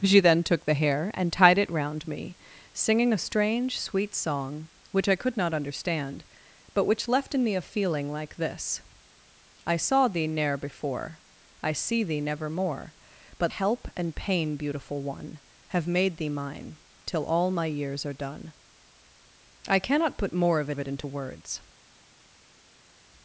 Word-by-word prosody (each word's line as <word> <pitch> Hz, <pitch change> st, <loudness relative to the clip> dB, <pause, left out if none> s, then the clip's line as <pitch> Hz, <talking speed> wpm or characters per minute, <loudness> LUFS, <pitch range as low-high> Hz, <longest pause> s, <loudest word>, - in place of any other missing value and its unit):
She 195 Hz, +1 st, +10 dB
then 170 Hz, -3 st, +7 dB
took 170 Hz, -2 st, +1 dB
the 155 Hz, -, +4 dB
hair 150 Hz, +5 st, +1 dB
and 180 Hz, -2 st, 0 dB
tied 180 Hz, +1 st, +9 dB
it 200 Hz, -3 st, +3 dB
round 155 Hz, 0 st, -3 dB
me, 155 Hz, +3 st, -7 dB, 0.4 s
singing 230 Hz, +2 st, +4 dB
a -, -, +2 dB
strange, 220 Hz, +7 st, +1 dB
sweet 200 Hz, +1 st, -2 dB
song, 145 Hz, 0 st, -3 dB, 0.2 s
which 195 Hz, +1 st, +1 dB
I 195 Hz, -, +6 dB
could 250 Hz, +5 st, -3 dB
not 175 Hz, -4 st, +1 dB
understand, 145 Hz, 0 st, -3 dB, 0.5 s
but -, -, +3 dB
which 215 Hz, +2 st, +1 dB
left 265 Hz, +3 st, +1 dB
in 260 Hz, -, +3 dB
me 215 Hz, -4 st, +1 dB
a 185 Hz, -, 0 dB
feeling 160 Hz, -7 st, -2 dB
like 150 Hz, 0 st, -7 dB
this, -, -, -2 dB, 0.9 s
"I 170 Hz, -, +3 dB
saw 270 Hz, +9 st, +5 dB
thee 170 Hz, -8 st, -1 dB
ne'er 150 Hz, -2 st, 0 dB
before; 140 Hz, +2 st, -6 dB, 0.4 s
I 155 Hz, -, 0 dB
see 230 Hz, +10 st, +1 dB
thee 155 Hz, -6 st, -2 dB
never 150 Hz, +1 st, -3 dB
more; 160 Hz, -2 st, -4 dB, 0.4 s
But 170 Hz, -2 st, 0 dB
help, 200 Hz, +7 st, -1 dB
and 170 Hz, -3 st, -3 dB
pain, 160 Hz, -6 st, -1 dB
beautiful 145 Hz, -1 st, -5 dB
one, 140 Hz, +2 st, -8 dB, 0.3 s
Have 175 Hz, -3 st, -1 dB
made 180 Hz, 0 st, +2 dB
thee 155 Hz, -2 st, -3 dB
mine, 145 Hz, +2 st, -7 dB, 0.3 s
till 160 Hz, -4 st, -2 dB
all 175 Hz, +3 st, +2 dB
my 170 Hz, -3 st, 0 dB
years 145 Hz, -1 st, -3 dB
are 140 Hz, -, -5 dB
done." 145 Hz, +3 st, -9 dB, 1.1 s
I 195 Hz, -, +6 dB
cannot 290 Hz, -, +1 dB
put 200 Hz, -, -2 dB
more 175 Hz, -3 st, +3 dB
of 150 Hz, 0 st, -4 dB
of 145 Hz, -1 st, -3 dB
it 140 Hz, -, -4 dB
into 140 Hz, +1 st, -5 dB
words. 140 Hz, -2 st, -7 dB
165 Hz, 165 wpm, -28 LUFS, 145-195 Hz, 1.1 s, She